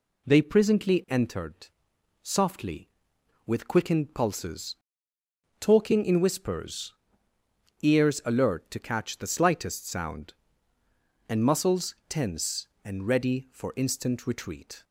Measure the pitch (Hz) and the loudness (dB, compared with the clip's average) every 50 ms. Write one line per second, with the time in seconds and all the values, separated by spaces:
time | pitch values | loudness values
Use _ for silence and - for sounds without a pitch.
0 | _ _ _ _ _ 123 139 151 147 - - 208 208 208 214 202 - 190 185 165 | _ _ _ _ _ 6 6 6 6 6 2 4 4 6 2 2 2 0 0 0
1 | - _ 131 123 120 - - 95 85 78 - _ - _ _ _ _ _ _ _ | 0 _ 0 0 0 0 -2 -8 -8 -8 -12 _ -20 _ _ _ _ _ _ _
2 | _ _ _ _ _ - - - 196 175 - - - 92 76 71 - _ _ _ | _ _ _ _ _ -4 0 0 0 0 -2 -6 -8 -8 -8 -8 -12 _ _ _
3 | _ _ _ _ _ _ _ _ _ - 113 117 - - - 180 175 - 170 156 | _ _ _ _ _ _ _ _ _ -4 -4 -4 -4 2 2 2 2 4 0 0
4 | 147 - _ - 127 107 95 - - 87 80 - - - - _ _ _ _ _ | 0 -4 _ -2 -2 -2 -2 -6 -8 -10 -10 -10 -12 -14 -14 _ _ _ _ _
5 | _ _ _ _ _ _ _ _ _ _ _ _ - - 214 214 214 - 226 214 | _ _ _ _ _ _ _ _ _ _ _ _ 4 4 4 4 6 4 0 2
6 | 202 - 180 175 175 190 - - _ - 90 80 80 - - - - - _ _ | 4 2 2 4 4 2 0 -2 _ -6 -6 -6 -8 -10 -12 -12 -12 -14 _ _
7 | _ _ _ _ _ _ _ _ _ _ _ _ _ _ _ _ - 151 151 151 | _ _ _ _ _ _ _ _ _ _ _ _ _ _ _ _ 2 4 4 6
8 | 151 151 139 - - 123 117 123 135 113 87 78 _ _ - 110 - - 123 110 | 4 4 2 0 -2 0 2 2 2 2 2 -2 _ _ -12 -12 -8 -6 -6 -6
9 | - - - _ 101 - - - 165 180 165 - - 92 - - - - - 92 | -6 -8 -12 _ -8 -8 -2 2 2 2 2 0 -4 -8 -8 -10 -12 -8 -6 -6
10 | 82 80 80 76 76 - _ _ _ _ _ _ _ _ _ _ _ _ _ _ | -6 -6 -8 -10 -14 -16 _ _ _ _ _ _ _ _ _ _ _ _ _ _
11 | _ _ _ _ _ - 113 110 113 131 156 - - 185 185 185 - - - _ | _ _ _ _ _ -4 -2 0 2 2 2 2 2 0 0 0 -4 -8 -12 _
12 | _ _ - 160 131 98 82 80 - - - - - _ _ _ _ 104 98 95 | _ _ -6 -4 -4 -4 -4 -6 -6 -6 -8 -8 -12 _ _ _ _ -10 -8 -6
13 | 95 104 127 131 123 127 127 131 131 _ _ - - 123 - - 135 127 - - | -2 0 0 0 0 0 -2 -4 -6 _ _ -10 -10 -8 -4 -2 -2 -2 -4 -4
14 | - 127 123 113 - 127 120 - - 98 78 71 - _ - - _ _ | -2 -4 -4 -2 -4 -6 -6 -6 -8 -10 -12 -12 -14 _ -20 -20 _ _